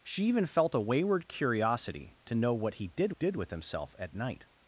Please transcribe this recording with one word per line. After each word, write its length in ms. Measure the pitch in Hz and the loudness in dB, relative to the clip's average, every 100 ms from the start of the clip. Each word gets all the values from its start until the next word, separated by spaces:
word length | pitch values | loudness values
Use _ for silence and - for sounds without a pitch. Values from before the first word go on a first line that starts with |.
She 220 | - - | -6 0
even 200 | 214 240 | 2 2
felt 300 | 175 - 160 | 2 2 4
a 40 | 127 | 2
wayward 480 | 104 131 196 190 - | 2 2 2 0 -2
curiosity 880 | - 135 110 110 120 - 73 67 - | -2 2 4 2 2 -2 -6 -12 -20
to 100 | - | -4
know 180 | 117 120 | 0 2
what 220 | 117 107 | 2 -2
he 120 | 101 98 | -4 -8
did 260 | - 196 | -2 -2
did 280 | 175 170 175 | 0 -2 -2
with 140 | 87 | -6
himself 440 | 85 - 80 71 - | -6 -6 -6 -8 -8
at 160 | 90 | -10
night. 320 | 98 123 98 - _ | -6 -8 -8 -16 _